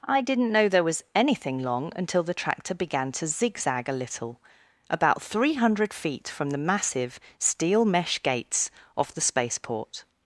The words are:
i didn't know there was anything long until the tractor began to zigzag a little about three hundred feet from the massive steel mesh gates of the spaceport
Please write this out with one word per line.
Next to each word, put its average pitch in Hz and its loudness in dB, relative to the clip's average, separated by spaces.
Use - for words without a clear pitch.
i 269 2
didn't 247 2
know 214 6
there 185 4
was 165 0
anything 185 2
long 127 -2
until 180 0
the 170 -2
tractor - -4
began 139 -2
to - -4
zigzag 143 -2
a 139 -2
little 120 -8
about 160 2
three 269 0
hundred 214 2
feet - -6
from 143 -4
the 143 -2
massive 143 -2
steel 202 2
mesh 180 0
gates - -2
of 131 -2
the - -6
spaceport - -2